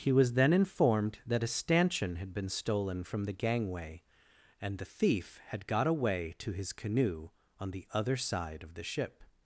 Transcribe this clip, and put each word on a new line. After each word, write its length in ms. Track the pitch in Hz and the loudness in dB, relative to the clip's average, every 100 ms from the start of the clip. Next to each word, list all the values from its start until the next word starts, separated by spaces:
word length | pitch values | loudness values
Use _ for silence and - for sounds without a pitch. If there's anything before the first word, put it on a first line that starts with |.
He 100 | 139 | 4
was 220 | 131 127 | 4 4
then 180 | 123 135 | 6 6
informed 680 | 180 190 - 143 107 104 - - | 6 2 4 4 6 0 -4 -2
that 160 | 120 | 0
a 40 | 151 | 0
stanchion 680 | - - 165 180 - 92 | -4 2 4 4 0 -4
had 180 | 85 95 | -4 -6
been 160 | 95 95 | -4 -4
stolen 540 | - - 104 98 90 | -4 -2 0 0 -4
from 220 | 87 110 | -4 -4
the 120 | 101 92 | -4 -2
gangway, 640 | 113 120 104 90 80 80 _ _ _ _ _ _ | 0 0 -2 -4 -8 -12 _ _ _ _ _ _
and 200 | 101 95 | -6 -6
the 120 | 95 | -8
thief 480 | - 214 101 - - - | 0 2 2 -4 -18 -10
had 180 | 104 - | -10 -2
got 180 | 110 | 0
away 480 | 147 160 117 90 82 - | 2 2 0 0 -4 -6
to 120 | - | -6
his 220 | 90 95 | -4 -6
canoe 560 | - 107 117 120 80 80 _ _ _ | -6 -2 2 2 0 -10 _ _ _
on 100 | 95 | -8
the 160 | 92 - | -8 -4
other 240 | 107 110 131 | -2 0 -2
side 460 | - 92 82 78 | -2 -4 -4 -8
of 100 | 80 | -12
the 80 | 85 | -10
ship. 420 | 85 - 123 _ - _ | -6 -4 -4 _ -20 _